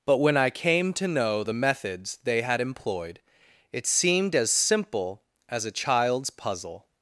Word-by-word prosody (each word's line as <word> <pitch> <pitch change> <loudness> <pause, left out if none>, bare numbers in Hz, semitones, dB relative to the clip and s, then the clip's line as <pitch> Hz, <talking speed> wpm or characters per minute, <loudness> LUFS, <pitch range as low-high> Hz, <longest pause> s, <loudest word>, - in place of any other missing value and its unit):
But 140 - +4
when 150 0 +4
I 130 -1 +4
came 175 +6 +1
to 190 +2 -2
know 110 - 0
the 110 +1 -4
methods 115 -7 -2
they 115 -1 +1
had 120 0 -1
employed, 95 -10 -6 0.5
it - - -7
seemed 180 +1 +3
as 110 -1 +3
simple 110 - +1 0.3
as 120 -2 -4
a 110 - -6
child's 125 +6 0
puzzle. 95 -3 -9
125 Hz, 165 wpm, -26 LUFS, 110-155 Hz, 0.5 s, But